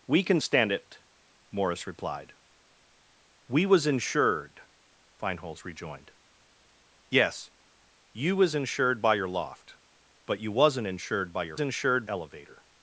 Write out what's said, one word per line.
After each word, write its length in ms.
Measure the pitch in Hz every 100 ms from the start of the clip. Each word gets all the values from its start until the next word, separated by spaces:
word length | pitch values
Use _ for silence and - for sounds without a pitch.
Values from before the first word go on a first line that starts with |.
| -
"We 160 | 160
can 180 | 190 170
stand 340 | - 135 110
it," 280 | 98 - - _ _ _ _ _
Morris 360 | 101 95 85 -
replied. 480 | 85 87 71 67 - _ _ _ _ _ _ _ _ _ _ -
"We 200 | 135 190
was 200 | 190 147
insured." 760 | 131 - 151 123 82 71 - - _ _ _ _ _
Feinholz 460 | 101 87 85 78
rejoined: 480 | 92 78 82 69 - _ _ _ _ _ _ _ _ _ _
"Yes, 400 | 131 95 - - _ _ _ _ _ _
you 240 | 110 156 190
was 180 | 180
insured 460 | 147 131 - 127 120
by 140 | 110
your 140 | 107 92
loft, 480 | 90 73 - - - _ _ _ _ -
but 140 | 101
you 100 | 107
wasn't 360 | 107 151 131 104
insured 460 | 92 - 104 92
by 120 | 87
your 120 | 85 78
insured 460 | 143 - 139 127 110
elevator." 560 | 98 80 87 85 85 _ _